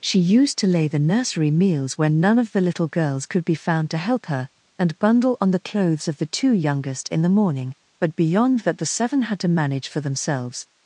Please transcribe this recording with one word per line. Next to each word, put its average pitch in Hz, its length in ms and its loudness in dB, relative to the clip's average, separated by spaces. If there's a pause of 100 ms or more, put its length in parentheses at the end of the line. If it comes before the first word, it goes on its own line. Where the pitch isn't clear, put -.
She - 160 0
used 220 380 4
to 214 100 0
lay 170 200 2
the 151 100 -2
nursery 160 540 0
meals 156 460 0
when 156 220 2
none 208 200 4
of 233 120 -2
the 202 80 0
little 175 280 0
girls 143 400 -2
could 165 180 -2
be 175 80 0
found 160 380 -2
to 160 60 -2
help 214 280 -2
her, 135 240 -4 (300)
and 170 180 0
bundle 240 420 2
on 190 120 2
the 180 80 0
clothes 175 480 -2
of 156 100 -4
the 160 80 -4
two 262 280 0
youngest 139 560 -2
in 160 120 -2
the 175 80 2
morning, 151 460 0 (240)
but 165 160 -2
beyond 214 460 2
that 165 180 -2
the 165 60 -4
seven 247 380 -2
had 214 180 -4
to 190 60 -2
manage 143 400 -2
for - 140 -6
themselves. 135 680 -6 (180)